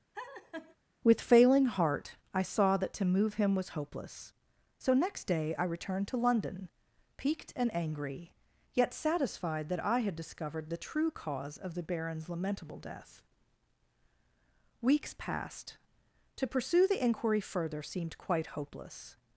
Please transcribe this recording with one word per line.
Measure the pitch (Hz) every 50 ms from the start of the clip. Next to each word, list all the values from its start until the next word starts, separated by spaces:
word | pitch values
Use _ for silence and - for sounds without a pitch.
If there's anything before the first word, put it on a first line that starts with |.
| _ _ _ 415 494 523 554 427 - - - 320 320 - - _ _ _ _ _ _
With | 226 226 -
failing | - - 247 233 247 254 269 277 269
heart | 247 - 202 170 147 143 - - - - - _ _ -
I | 190 185
saw | - - - 202 190 190
that | 185 185 - -
to | - 196
move | 180 180 190 214 214 -
him | - 208 196 196
was | 190 180 -
hopeless, | - 156 147 - - - - - - - - - _ _ _ _ _ _ _ _ _ _
so | - 262 262
next | 262 339 403 - - -
day | - 175 160 156 156 160 -
I | 180
returned | 175 165 - - - 185 196 202 -
to | -
London, | 240 233 247 247 226 170 - 185 180 190 - _ _ _ _ _ _ _ _ _
piqued | - - 277 320 - - - -
and | 262 247 233 -
angry, | 170 165 156 156 147 143 139 135 147 170 - _ _ _ _ _ _ _ _ _
yet | 247 240 240 -
satisfied | - - 302 330 349 294 208 - - - 165 156 156 156
that | 151 180 175 -
I | 196 226 254
had | 226 208 160
discovered | 160 160 - - - 160 151 151 160 151 156
the | 165
true | 170 - - - 302 320 320
cause | - - - 160 143 131 147 151 147
of | - - 180 160
the | 175 165
Baron's | - 180 160 160 165 160 160 160 180
lamentable | 170 170 185 196 208 - 170 143 147 143
death. | 156 139 - - - - - - _ _ _ _ _ _ _ _ _ _ _ _ _ _ _ _ _ _ _ _ _ _ _ _ _ _ _ _ _ _ _ _
Weeks | 226 247 294 302 - - - -
passed. | - - 156 151 - - - - - - - - _ _ _ _ _ _ _ _ _ _ _
To | - 277
pursue | - - 262 - - - 349 381
the | 370 392 - -
inquiry | 240 226 - - 220 214 214
further | - - - 185 165 156 156 151 147
seemed | - - 180 170 165 -
quite | - - - 180 165 160
hopeless. | - - 160 143 - - - - - - - - - - _ _ _ _